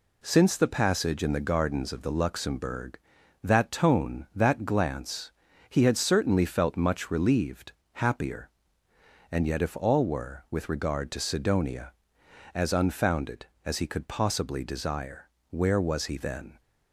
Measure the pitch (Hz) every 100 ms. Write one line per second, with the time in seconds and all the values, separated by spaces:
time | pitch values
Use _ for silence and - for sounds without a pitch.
0 | _ _ - 165 185 - 160 - 101 92
1 | 82 76 78 73 73 82 78 69 65 67
2 | 69 78 85 - 76 65 65 62 64 -
3 | _ _ _ _ 92 110 113 - 170 113
4 | 62 62 67 95 117 - 101 104 82 67
5 | 65 - - _ _ _ _ 151 123 117
6 | - 190 - 92 87 - 82 - 87 90
7 | - 80 95 135 71 65 - _ _ -
8 | 120 - 67 57 - _ _ _ _ _
9 | _ _ _ 85 78 78 80 - 104 147
10 | 107 71 62 67 _ 80 - 76 80 71
11 | 69 - - 80 71 98 73 62 65 _
12 | _ _ _ - - 90 87 92 92 -
13 | 101 80 67 60 - _ - - 82 -
14 | - - 107 - 82 69 62 67 78 73
15 | 67 67 - _ _ 80 92 101 85 78
16 | - 69 - 65 64 - _ _ _